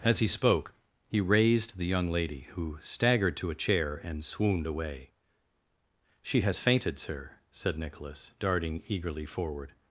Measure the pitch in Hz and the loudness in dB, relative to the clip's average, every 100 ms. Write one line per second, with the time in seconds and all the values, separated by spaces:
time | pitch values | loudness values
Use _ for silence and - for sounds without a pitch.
0 | 117 113 110 - 127 85 - _ _ _ | 2 2 2 2 2 2 0 _ _ _
1 | _ 107 90 107 113 117 107 90 87 92 | _ 0 4 6 6 4 0 -4 0 2
2 | 87 85 82 71 - - 82 76 - - | 2 0 0 -4 -10 -6 -6 -6 -12 0
3 | 120 123 95 80 87 78 - 92 73 76 | 2 4 2 0 -6 -2 0 2 0 -4
4 | 87 78 76 - 107 92 80 78 80 67 | -6 -6 -6 2 2 2 0 -4 -6 -8
5 | 69 _ _ _ _ _ _ _ _ _ | -16 _ _ _ _ _ _ _ _ _
6 | _ _ - - 98 90 - 123 90 73 | _ _ -2 0 2 2 2 2 0 -6
7 | - 71 69 - _ - 95 78 78 - | -8 -8 -10 -18 _ -4 -4 -2 -6 -8
8 | 73 73 - _ 98 90 82 80 - 98 | -12 -12 -16 _ 0 0 0 -6 -4 -4
9 | 85 76 73 - 82 71 69 _ _ | -4 -6 -6 -6 -4 -6 -10 _ _